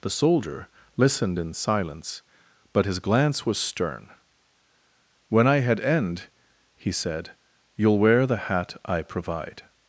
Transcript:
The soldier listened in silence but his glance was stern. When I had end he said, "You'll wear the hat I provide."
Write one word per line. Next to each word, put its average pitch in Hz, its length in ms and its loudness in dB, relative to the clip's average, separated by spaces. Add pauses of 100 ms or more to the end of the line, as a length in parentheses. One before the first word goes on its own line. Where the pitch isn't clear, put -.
The 98 80 -6
soldier 135 580 0 (300)
listened 113 420 2
in 82 160 -6
silence 85 680 -4 (520)
but 101 120 4
his 92 140 -4
glance 135 460 0
was 107 120 0
stern. 71 520 -6 (1160)
When 113 200 4
I 143 120 4
had 120 200 2
end 113 500 -2 (460)
he - 160 -4
said, 82 400 -6 (440)
"You'll 107 240 4
wear 117 260 6
the 123 120 -2 (120)
hat 92 260 -2 (100)
I 85 160 -2
provide." - 600 -8 (240)